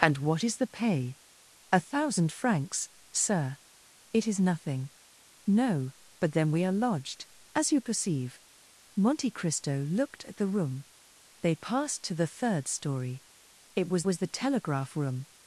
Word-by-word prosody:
"And 155 -4 +7
what 155 +7 +1
is 230 -2 +2
the 255 - +2
pay?" 145 - -1 0.6
"A 185 - +9
thousand 205 - +1
francs, 185 - 0 0.2
sir." 145 - +2 0.6
"It 225 0 +3
is 205 -2 +1
nothing." 150 -7 0 0.5
"No; 200 - +3 0.3
but 170 -4 +3
then 155 -1 +3
we 165 +3 +3
are 185 - +2
lodged, 200 - -1 0.3
as 305 +1 +3
you 280 - +5
perceive." 175 - -1 0.6
Monte 255 +6 +3
Cristo 150 -6 -1
looked 230 - -1
at - - -15
the 205 -2 +1
room. 145 -9 -1 0.6
They 170 -2 +3
passed 265 - -1
to 185 - -2
the 170 -1 +2
third 185 - -1
story; 130 -4 -3 0.5
it 180 -4 +1
was 180 -1 +1
was 190 -3 +1
the 185 - -1
telegraph 160 - -1
room. 135 -2 -2
175 Hz, 150 wpm, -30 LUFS, 145-220 Hz, 0.6 s, A